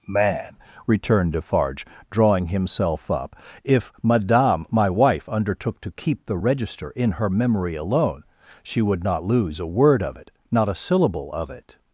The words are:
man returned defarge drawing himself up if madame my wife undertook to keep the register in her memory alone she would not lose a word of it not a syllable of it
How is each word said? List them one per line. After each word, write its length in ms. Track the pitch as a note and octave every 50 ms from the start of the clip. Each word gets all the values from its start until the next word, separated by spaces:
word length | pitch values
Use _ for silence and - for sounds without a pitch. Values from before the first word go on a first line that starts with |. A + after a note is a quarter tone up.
| _
man 500 | - G2 G2+ G#2 G2+ F2+ - - - - - - - - - -
returned 460 | - A2+ G2+ - - A2+ G2+ F2+ E2+ D#2
defarge 520 | D#2+ - - - F2 D2 C2+ C#2 - - - - - - _
drawing 380 | - A2 A2 G#2+ G2+ F#2 F2+
himself 640 | D#2+ G2 G2 F#2 F2+ - - G2+ E2+ D#2+ - - -
up 240 | E2+ C2 B1+ - - - - - - - _
if 300 | C#3 C3+ B2 - - _ -
madame 640 | - A2+ A#2 A#2 G2+ F#2+ A2+ A#2+ C3+ B2 F2+ E2 E2 -
my 180 | A2 A2+ G#2 G2
wife 400 | F2+ G2+ C3 C3+ G2+ C#2+ - -
undertook 500 | G#2+ A2 G#2+ G#2 F#2 _ - B2 - _
to 100 | - G2+
keep 340 | - - - E3 C3+ - _
the 120 | - G#2+
register 540 | F2 F#2+ B2 C#3+ C3+ A2 G2 - - - D2
in 200 | - - B2 A2+
her 180 | F2 G#2+ A2+ G2
memory 460 | F#2 G#2+ B2 B2 A2+ G2 F2+ F2 E2
alone 480 | D2 D#2 F2+ A#2+ D#3 D#3+ A2+ C#2+ C#2 - _ _ _ _ - - - _
she 180 | - - A#2
would 220 | A2 G2+ G2 E2+ F2
not 220 | G#2 F2 D#2+ E2+
lose 340 | F#2+ A#2+ B2 G#2 E2 D2+ D#2
a 60 | F2
word 340 | E2 E2+ A2 C#3 D3+ C#3 A2+
of 140 | F#2 C#2 C2+
it 160 | - - - _ _ _ _
not 180 | A#2+ A#2 A2 G2+
a 60 | G2
syllable 560 | - - - F3+ F#3+ F3 A#2+ D#2+ D#2+ C#2+ D2 -
of 160 | D#2+ E2 -
it 260 | B2+ B2 _ - - _ _ _